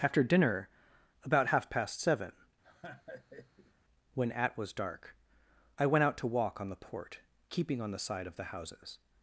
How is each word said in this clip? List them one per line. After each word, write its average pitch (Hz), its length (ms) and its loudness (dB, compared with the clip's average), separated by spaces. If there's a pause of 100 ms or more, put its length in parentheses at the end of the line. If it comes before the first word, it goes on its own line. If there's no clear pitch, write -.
After 143 200 4
dinner, 120 440 4 (560)
about 135 260 4
half - 220 2
past 113 300 -2
seven, 113 320 0 (1800)
when 123 160 0
at 120 260 0
was 104 160 -6
dark, - 440 -8 (600)
I 143 80 2
went 151 180 4
out 143 140 2
to 131 100 -4
walk 113 320 0
on 101 80 -4
the 95 80 -6
port, - 440 -12 (280)
keeping 151 320 -2
on 107 120 -4
the 95 80 -6
side 92 280 -6
of 85 80 -10
the 92 160 -8
houses. - 480 -12 (220)